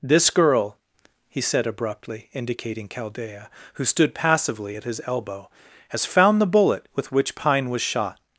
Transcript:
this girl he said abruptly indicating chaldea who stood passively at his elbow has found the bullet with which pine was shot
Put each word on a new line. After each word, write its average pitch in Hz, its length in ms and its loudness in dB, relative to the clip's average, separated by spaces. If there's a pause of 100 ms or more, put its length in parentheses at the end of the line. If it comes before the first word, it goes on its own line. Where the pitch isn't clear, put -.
this 147 280 4
girl 131 460 2 (520)
he 135 120 -6
said 120 260 0
abruptly 110 680 -8
indicating 117 560 -8
chaldea 107 600 -12 (240)
who 135 100 -6
stood 151 300 2
passively 110 600 -2
at 107 140 -10
his 113 180 -8
elbow 101 440 -8 (400)
has - 160 -6
found 208 340 4
the 214 60 4
bullet 175 400 2 (100)
with - 160 -4
which 135 240 0
pine 135 320 0
was 123 140 -4
shot 104 360 -4 (220)